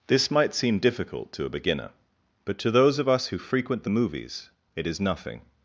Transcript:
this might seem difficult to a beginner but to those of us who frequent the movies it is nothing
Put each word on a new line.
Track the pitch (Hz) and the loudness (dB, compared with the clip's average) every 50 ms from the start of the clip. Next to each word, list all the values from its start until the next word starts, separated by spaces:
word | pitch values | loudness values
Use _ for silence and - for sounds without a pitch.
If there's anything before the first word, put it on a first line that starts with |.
| _ | _
this | - 135 131 - - | 2 2 2 2 2
might | 147 147 147 - - | 2 2 2 2 0
seem | - - 120 110 95 | 0 0 2 2 4
difficult | 101 120 120 - 92 - - 60 - - - | 2 2 2 2 -6 -6 -6 -10 -10 -10 -6
to | - 71 | -6 -6
a | |
beginner | 67 - 73 - 90 82 69 53 50 _ _ _ _ _ _ _ _ _ _ _ | -4 -4 -2 -2 0 -2 -2 -4 -10 _ _ _ _ _ _ _ _ _ _ _
but | - 98 - | -8 -8 -2
to | - 117 | -2 2
those | 110 123 131 147 135 139 | 4 6 6 6 4 2
of | 139 | 2
us | 131 131 123 - | 2 2 2 0
who | - 101 | -6 -8
frequent | 87 - - - 131 123 - 127 107 - | -8 -4 -2 -2 -2 0 -2 -4 -4 -2
the | |
movies | - 101 117 120 92 73 65 57 60 - - - _ _ _ _ _ _ | 0 2 2 2 0 -2 -8 -10 -10 -14 -16 -16 _ _ _ _ _ _
it | - 78 | -4 -4
is | 82 82 82 | -4 -2 0
nothing | 98 95 87 - - 60 57 57 - _ _ _ | 0 0 -2 -2 -6 -12 -12 -12 -16 _ _ _